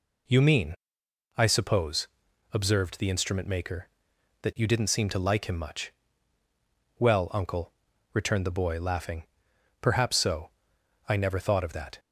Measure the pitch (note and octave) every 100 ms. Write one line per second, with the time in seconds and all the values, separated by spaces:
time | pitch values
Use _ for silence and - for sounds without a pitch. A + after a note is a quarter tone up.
0 | _ _ _ B2 D3 C#3+ D#2 E2 _ _
1 | _ _ _ - A2 - G2+ G#2 D#2 -
2 | - _ _ _ _ A2 G2 G#2 F#2 -
3 | G2 F#2 - G2 F#2 F#2 - F2 - _
4 | _ _ _ _ G#2+ - G#2+ A2+ G#2 -
5 | G2+ G2 F#2 G#2+ - F2 D2+ - - _
6 | _ _ _ _ _ _ _ _ _ _
7 | A#2+ G#2 F2 G#2+ F#2 F2+ E2 _ _ _
8 | _ A2 - G#2 F2+ F2+ F2+ E2 F2+ F2
9 | - E2 - _ _ _ _ _ C3 A#2+
10 | B2 - G2 D#2 - _ _ _ _ _
11 | - G#2 G2 F#2 - G2 F2 D#2+ D2 -
12 | _